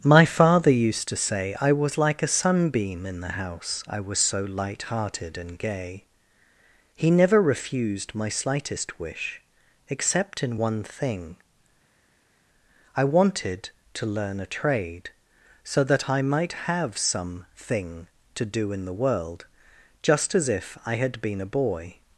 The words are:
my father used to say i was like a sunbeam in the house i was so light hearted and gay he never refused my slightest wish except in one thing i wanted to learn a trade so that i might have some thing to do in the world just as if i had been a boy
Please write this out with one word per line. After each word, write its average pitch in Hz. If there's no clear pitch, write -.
my 156
father 165
used 117
to -
say 98
i 143
was 143
like 151
a -
sunbeam 123
in 92
the 87
house 92
i 104
was 98
so 101
light 98
hearted 98
and 87
gay 95
he 160
never 180
refused 120
my 107
slightest -
wish -
except -
in 117
one 110
thing 92
i 135
wanted 143
to -
learn 101
a 92
trade 92
so -
that 131
i 135
might 147
have 170
some 90
thing 87
to 123
do 104
in 95
the 90
world 95
just -
as 160
if 98
i 117
had 120
been 101
a 98
boy 87